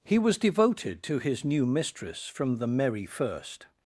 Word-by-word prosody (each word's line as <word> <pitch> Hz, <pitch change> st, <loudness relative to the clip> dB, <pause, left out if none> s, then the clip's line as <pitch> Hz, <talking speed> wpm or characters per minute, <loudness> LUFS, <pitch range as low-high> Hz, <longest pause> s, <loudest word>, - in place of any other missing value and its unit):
He 210 Hz, +3 st, +4 dB
was 225 Hz, -3 st, +3 dB
devoted 220 Hz, +2 st, +2 dB
to 150 Hz, -3 st, -1 dB
his 135 Hz, +2 st, -3 dB
new 145 Hz, -3 st, +2 dB
mistress 150 Hz, +6 st, -3 dB
from 130 Hz, -4 st, -2 dB
the 120 Hz, +1 st, -3 dB
merry 120 Hz, -5 st, 0 dB
first. -, -, -6 dB
145 Hz, 170 wpm, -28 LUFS, 125-200 Hz, -, He